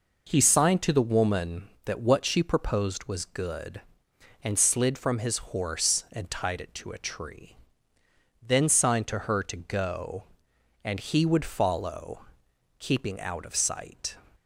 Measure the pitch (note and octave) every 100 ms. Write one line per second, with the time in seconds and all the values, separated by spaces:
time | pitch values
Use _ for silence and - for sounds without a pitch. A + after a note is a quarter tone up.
0 | _ _ - D#3 - D3+ D#3+ F#3 - C#3+
1 | A#2 A2+ G#2+ G2 E2+ F2 F#2+ _ - -
2 | A#2 C3+ - F3 E3+ D#3+ - G#2+ G2+ F#2+
3 | - F#2 - - F2+ D#2 D#2+ G2 - _
4 | _ _ - _ A2 G#2 - A#2+ B2+ C3+
5 | C3+ A#2 A#2 - - F#2+ F2 D2 - -
6 | - A#2 G2 - F#2 F2+ - - G2 -
7 | - - D#2+ - - - _ _ _ _
8 | _ _ _ _ A2+ B2+ D#3 - C3 A#2
9 | G#2 G#2 - G2+ F#2 F2+ E2+ G2+ F#2 E2+
10 | E2 F#2 - - _ _ _ _ A2 G2
11 | - D3+ D#3+ D#3+ - - F#2+ E2+ F2+ -
12 | - - - _ _ _ _ _ - C3
13 | G#2 F#2 - F2 - - - - - -
14 | - - _ _